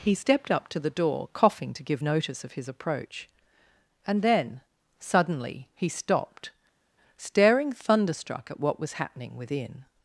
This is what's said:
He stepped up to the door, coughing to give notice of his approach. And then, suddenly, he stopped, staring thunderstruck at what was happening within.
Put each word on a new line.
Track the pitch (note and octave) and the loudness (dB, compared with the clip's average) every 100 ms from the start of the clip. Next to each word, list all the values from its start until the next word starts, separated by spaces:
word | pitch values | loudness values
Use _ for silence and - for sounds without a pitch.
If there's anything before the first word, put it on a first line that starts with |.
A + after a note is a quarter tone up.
He | G#3 | 0
stepped | G3 - C#4 - | 0 2 0 2
up | D#3+ - | -2 -2
to | F3 | -4
the | D3+ | -4
door, | D#3+ E3 C3 C3+ | 0 0 0 -8
coughing | - G#3+ - B2+ | 4 4 4 -10
to | B2+ | -10
give | C#3+ C3+ | -4 -2
notice | D3 D#3 D3+ C3 | 0 0 -2 -10
of | C3+ | -12
his | - B2+ | -10 -10
approach. | C3 - C3+ - - - _ _ _ _ _ _ _ - | -8 -4 -4 -6 -14 -16 _ _ _ _ _ _ _ -2
And | G#3 | 0
then, | A3 A3 A#2+ B2 _ _ _ _ | 4 2 0 -10 _ _ _ _
suddenly, | - F#3 F3 D3+ A#2+ - C3 | 2 2 2 -2 -6 -10 -16
he | _ F3 | _ -6
stopped, | - - F3+ - - - _ _ _ _ _ _ _ | -4 0 0 0 -16 -20 _ _ _ _ _ _ _
staring | - - G#3 B3+ D4 | -2 6 6 6 2
thunderstruck | B3 - G#3+ G3 D3+ - B2 - | -4 2 4 4 -2 -8 -10 -10
at | C3+ | -4
what | D3 - | -2 -2
was | D#3 | -8
happening | - - - B2 A#2+ | -6 -8 -8 -12 -12
within. | B2 C#3+ A#2 C3 - _ | -6 -6 -6 -12 -20 _